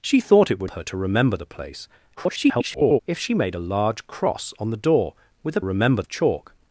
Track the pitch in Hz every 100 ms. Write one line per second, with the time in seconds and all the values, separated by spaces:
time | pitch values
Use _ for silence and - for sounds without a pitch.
0 | - 269 - 208 196 98 95 - 80 95
1 | 95 107 131 - 76 - 71 - - _
2 | _ - 185 - 277 120 - - 131 131
3 | - 170 - 226 98 87 87 98 107 107
4 | - - 190 - - - 107 110 156 151
5 | 82 _ _ _ 156 202 95 98 120 120
6 | - - 156 80 - _ _